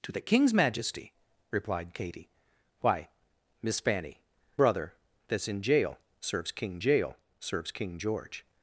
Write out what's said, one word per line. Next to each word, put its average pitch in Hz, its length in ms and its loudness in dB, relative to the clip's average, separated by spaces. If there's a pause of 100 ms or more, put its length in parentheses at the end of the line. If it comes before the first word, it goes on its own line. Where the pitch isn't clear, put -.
"To - 80 -10
the - 100 -4
king's 254 320 4
majesty!" - 600 0 (380)
replied 87 420 -2
Katy. 87 360 -8 (500)
"Why, 90 300 0 (520)
Miss 110 180 -2
Fanny, 92 420 -2 (360)
brother 95 380 4 (340)
that's 110 200 -2
in 101 140 -4
jail 113 360 2 (220)
serves - 300 -4
King 90 300 -8
jail 107 380 0 (220)
serves - 300 -6
King 87 300 -8
George." 104 460 -6 (180)